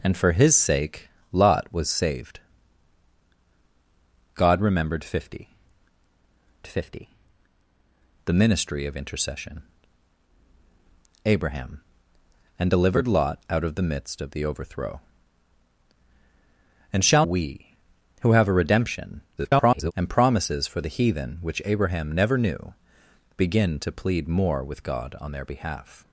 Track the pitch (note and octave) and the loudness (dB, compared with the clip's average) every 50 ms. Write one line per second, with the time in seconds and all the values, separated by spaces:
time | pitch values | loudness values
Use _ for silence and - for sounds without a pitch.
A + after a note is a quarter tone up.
0 | - F#2+ F2+ - - F2+ D#2+ F#2 C3+ D#3+ D3+ - - - D#2 C#2 D2+ D#2 - - | 0 0 0 4 2 2 6 6 6 6 6 2 2 2 0 0 0 -4 -8 -16
1 | - _ _ _ _ _ - F2+ G2 G#2 F2+ - - - - E2+ D#2+ - - - | -20 _ _ _ _ _ 2 4 6 6 6 4 0 -6 -6 -4 -4 -4 -2 -2
2 | F#2 D#2+ C#2 B1 - - - - _ _ _ _ _ _ _ _ _ _ _ _ | -2 -2 -2 -4 -10 -16 -20 -20 _ _ _ _ _ _ _ _ _ _ _ _
3 | _ _ _ _ _ _ _ _ _ _ _ _ _ _ _ _ _ _ _ _ | _ _ _ _ _ _ _ _ _ _ _ _ _ _ _ _ _ _ _ _
4 | _ _ _ _ _ _ _ - F#2 F2 F2+ F2+ G#2 G#2 F#2+ E2+ D#2+ D#2 E2 D#2+ | _ _ _ _ _ _ _ 2 4 4 4 4 2 2 2 0 0 -2 -4 -6
5 | - - - E2 - - - - - _ _ _ _ _ _ _ _ _ _ _ | -6 -6 -6 -6 -6 -8 -16 -16 -16 _ _ _ _ _ _ _ _ _ _ _
6 | _ _ _ _ _ _ _ _ _ _ _ _ - - - F#2+ E2+ - - - | _ _ _ _ _ _ _ _ _ _ _ _ -20 -6 -6 -6 -6 -6 -14 -16
7 | - _ _ _ _ _ _ _ _ _ _ _ _ _ _ _ _ _ _ _ | -16 _ _ _ _ _ _ _ _ _ _ _ _ _ _ _ _ _ _ _
8 | _ _ _ _ _ - F2 F2+ G#2+ A2+ G2+ - - - D#2 C#2+ C#2 C#2+ C#2+ C#2 | _ _ _ _ _ 0 4 4 4 4 4 2 -2 -6 -6 -6 -6 -6 -6 -8
9 | C#2 - - D2+ - - C#2 - - - C#2+ D2+ - _ _ _ _ _ _ _ | -10 -10 -8 -8 -6 -8 -8 -10 -12 -14 -16 -16 -18 _ _ _ _ _ _ _
10 | _ _ _ _ _ _ _ _ _ _ _ _ _ _ _ _ _ _ _ _ | _ _ _ _ _ _ _ _ _ _ _ _ _ _ _ _ _ _ _ _
11 | _ _ _ _ _ A2 G#2+ E2 E2 D2+ - C#2+ B1+ D2 D#2 D2+ _ _ _ _ | _ _ _ _ _ 2 2 2 0 -2 -4 -6 -10 -10 -14 -18 _ _ _ _
12 | _ _ _ _ _ _ _ _ _ _ _ - F2+ F2+ F#2 F2+ F2+ F#2 F#2 F2 | _ _ _ _ _ _ _ _ _ _ _ -2 0 2 4 4 4 4 4 2
13 | - A2+ G#2 D#2+ C#2+ C#2+ E2 - _ - E2+ D#2+ D#2+ E2+ D#2 F#2+ F#2 E2+ D2 C#2 | 2 2 2 2 2 0 -2 -8 _ -4 -2 -2 -2 -2 -2 -2 -2 -2 -2 -4
14 | - - - - D2+ C#2 - D2+ D2 D2+ C#2+ C#2 C2+ - - - B1+ G1+ G1+ - | -6 -10 -10 -10 -10 -8 -6 -4 -4 -4 -4 -6 -10 -12 -8 -8 -8 -8 -8 -12
15 | _ _ _ _ _ _ _ _ _ _ _ _ _ _ _ _ _ _ _ _ | _ _ _ _ _ _ _ _ _ _ _ _ _ _ _ _ _ _ _ _
16 | _ _ _ _ _ _ _ _ _ _ _ _ _ _ _ _ _ _ - G2 | _ _ _ _ _ _ _ _ _ _ _ _ _ _ _ _ _ _ -2 0
17 | F2+ - - D3+ D#3 E3+ F2+ F#2 D#2+ C#2 B1+ - - _ _ _ _ _ _ _ | 2 4 4 4 4 2 0 -2 -2 -4 -8 -14 -18 _ _ _ _ _ _ _
18 | _ _ _ _ - A#2+ A2+ A2+ G#2+ G2 F#2+ F2 E2+ A2 G#2 A2+ A#2+ - - - | _ _ _ _ 2 6 6 6 6 6 4 2 4 4 2 2 2 -2 -6 -10
19 | - - - - - _ _ - D2 - C#3 C#3 - A#2+ B2 - F#2 E2+ - F#2 | -12 -14 -14 -18 -18 _ _ -8 -2 0 2 4 4 4 2 2 -2 -6 -2 -2
20 | F2+ F2 - - A#2+ C3 B2 G2 - - D2 C#2+ C#2+ - - F2 D2+ D#2+ - - | -4 0 2 2 4 4 4 0 0 -2 -4 -6 -6 -6 -6 -6 -6 -6 -2 0
21 | B2 A#2 F2 D2+ C2+ A#1+ D2+ E2 E2+ E2 D#2 - - G2+ G#2+ G2+ G2+ E2+ F2+ E2 | 0 0 0 -2 -6 -8 -10 -6 -6 -6 -6 -4 -2 -2 0 0 0 0 0 -2
22 | D#2 D2+ D#2 F2 G2+ A2 C3+ B2+ A#2 F#2+ C2 - - - - _ _ _ _ _ | -4 -2 0 0 0 2 2 0 0 -2 -2 -6 -10 -16 -20 _ _ _ _ _
23 | _ _ _ _ _ _ _ - F#2+ F2 F2 A2 G#2 F2 D#2 C#2 - - - - | _ _ _ _ _ _ _ -2 0 2 2 2 2 2 -2 -4 -6 -8 -10 -6
24 | - F#2+ F#2 E2+ C#2+ D#2 E2 F#2 F#2+ F2 D2+ C2+ C2 C#2 D2+ - _ C#2+ C2+ A#1+ | -4 -2 -2 -2 -2 0 0 0 2 2 0 -2 -4 -8 -10 -10 _ -6 -6 -6
25 | A#1+ C2 - - - D2 C#2+ C#2 C2+ - C#2+ - - D#2+ D2 B1 - - - - | -6 -10 -12 -12 -12 -10 -10 -10 -10 -12 -12 -10 -8 -10 -10 -10 -14 -20 -20 -20
26 | _ _ | _ _